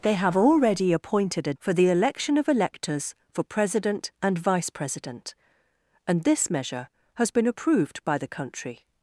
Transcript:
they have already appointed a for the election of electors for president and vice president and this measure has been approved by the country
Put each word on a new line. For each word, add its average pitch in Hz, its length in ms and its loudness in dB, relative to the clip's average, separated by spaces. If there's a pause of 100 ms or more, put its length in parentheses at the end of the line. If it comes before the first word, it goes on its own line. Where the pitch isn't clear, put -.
they 208 140 0
have 180 200 0
already 202 580 4
appointed 175 540 -2
a 143 120 -2
for 196 140 -2
the 180 160 4
election 220 480 2
of 294 100 0
electors 180 680 -2 (180)
for 165 100 -2
president 208 760 -2
and 196 160 2
vice 175 320 0
president - 640 -10 (760)
and 170 160 0
this 302 260 2
measure 131 380 -6 (260)
has 233 160 0
been 233 160 2
approved 240 560 0
by 147 160 -2
the 139 80 -6
country - 600 -12 (160)